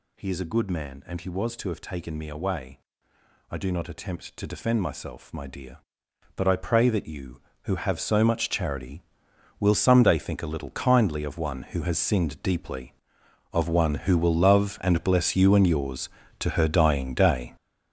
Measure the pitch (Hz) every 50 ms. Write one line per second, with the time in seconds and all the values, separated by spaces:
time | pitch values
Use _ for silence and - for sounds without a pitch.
0 | _ _ _ _ - 98 92 85 92 82 95 117 110 95 90 80 76 67 67 69
1 | - - 87 85 - 92 87 92 107 120 117 - - 92 82 - - - 92 90
2 | - 87 78 78 78 76 76 78 87 95 92 76 65 65 67 _ _ _ _ _
3 | _ _ _ _ _ _ _ _ _ _ - 82 - 95 90 87 82 - 80 -
4 | - 101 87 80 - - _ - - 78 78 - - 110 117 113 92 76 69 -
5 | - 69 62 60 - - - 76 71 67 65 69 67 64 64 - _ _ _ _
6 | _ _ _ _ _ _ _ - 95 95 95 92 - - 117 113 120 123 107 104
7 | - - 78 71 67 64 62 _ _ _ _ _ _ - 95 85 - 101 90 80
8 | - - 110 104 110 113 117 113 - - - - 95 78 69 67 64 64 69 -
9 | _ _ _ _ _ _ _ _ _ _ _ _ 104 101 104 - - 127 127 127
10 | 117 104 85 76 - - 78 - - 76 78 80 73 65 _ - - 131 127 123
11 | 113 87 76 76 76 73 69 82 80 73 67 64 - - - 87 76 87 85 -
12 | - - 107 95 85 71 67 - - 95 92 80 - - 71 65 64 - _ _
13 | _ _ _ _ _ _ _ _ _ _ - 85 80 85 82 85 82 78 73 -
14 | - 92 90 85 82 85 82 82 90 95 101 101 101 98 - - - 92 87 80
15 | - 95 92 87 - - - 95 95 98 101 101 98 87 80 73 69 67 65 -
16 | - - - - - _ _ _ - - - - 82 78 76 87 80 78 73 69
17 | 65 65 64 - 95 87 69 62 62 58 - _ _ _ _ _ _ _